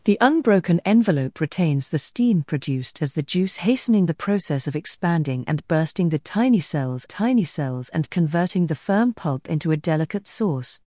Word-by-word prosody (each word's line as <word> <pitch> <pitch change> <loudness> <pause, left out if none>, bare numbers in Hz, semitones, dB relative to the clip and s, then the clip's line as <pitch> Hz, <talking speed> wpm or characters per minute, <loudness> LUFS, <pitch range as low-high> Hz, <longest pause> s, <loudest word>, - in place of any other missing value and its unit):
The 205 -2 +3
unbroken 220 - +4
envelope 190 - +2
retains 155 -3 0
the 155 - -1
steam 230 - +2
produced 140 -1 -4
as 140 -3 -2
the 155 - -2
juice 185 +6 0
hastening 225 -2 +3
the 165 - -1
process 165 -7 -1
of 145 - -5
expanding 150 -5 -1
and 150 -1 -3
bursting 165 +2 +1
the 155 -2 -1
tiny 225 - +2
cells 130 -4 -2
tiny 230 +1 +1
cells 130 -6 -5
and 155 -3 -3
converting 175 +1 0
the 160 - -2
firm 210 - +1
pulp 140 -10 -6
into 160 0 -2
a 155 - +3
delicate 160 +5 -2
sauce. 155 - -1
165 Hz, 170 wpm, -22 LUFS, 145-200 Hz, -, unbroken